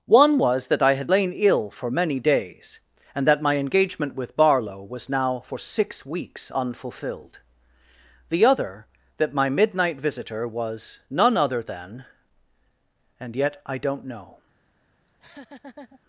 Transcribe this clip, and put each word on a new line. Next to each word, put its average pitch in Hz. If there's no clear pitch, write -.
One 285
was 131
that 143
I 135
had 135
lain 185
ill 151
for 123
many 147
days, 120
and 139
that 151
my 147
engagement 143
with 127
Barlow 120
was 117
now 131
for 123
six -
weeks 147
unfulfilled; 123
the 175
other, 110
that 147
my 135
midnight 175
visitor 123
was 113
none 208
other 135
than 98
And 120
yet 139
I 135
don't 139
know. 113